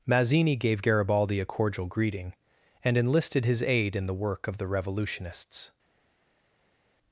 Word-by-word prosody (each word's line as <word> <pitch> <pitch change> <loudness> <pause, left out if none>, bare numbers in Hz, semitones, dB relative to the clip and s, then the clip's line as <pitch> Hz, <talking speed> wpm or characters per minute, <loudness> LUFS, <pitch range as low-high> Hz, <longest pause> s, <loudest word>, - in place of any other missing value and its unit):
Mazzini 135 +5 +4
gave 110 -4 -1
Garibaldi 105 -2 +2
a 95 - -4
cordial 100 -3 -3
greeting, 100 -3 -3 0.5
and 125 -1 +3
enlisted 135 +1 +2
his 120 -1 +2
aid 110 -6 +1
in 95 -1 -4
the 95 - -3
work 100 0 -4
of 105 -3 -5
the 95 -3 -6
revolutionists. 95 -1 -2
105 Hz, 135 wpm, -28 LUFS, 95-120 Hz, 0.5 s, Mazzini